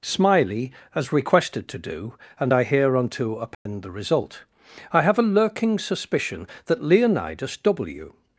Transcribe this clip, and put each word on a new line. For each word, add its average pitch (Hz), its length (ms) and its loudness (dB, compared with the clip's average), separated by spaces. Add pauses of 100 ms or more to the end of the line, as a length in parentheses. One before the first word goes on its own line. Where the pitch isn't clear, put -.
Smiley, 131 680 2 (240)
as 147 180 -2
requested - 540 2
to - 100 -10
do, 85 380 -10 (240)
and 135 140 2
I 127 100 4
hereunto 127 760 0
append 104 440 -10
the 92 100 -12
result. 104 520 -4 (500)
I 165 80 4
have 196 160 2
a 240 60 2
lurking 214 540 0
suspicion - 720 -6 (200)
that - 140 0
Leonidas 151 760 0
W. 80 560 -4 (240)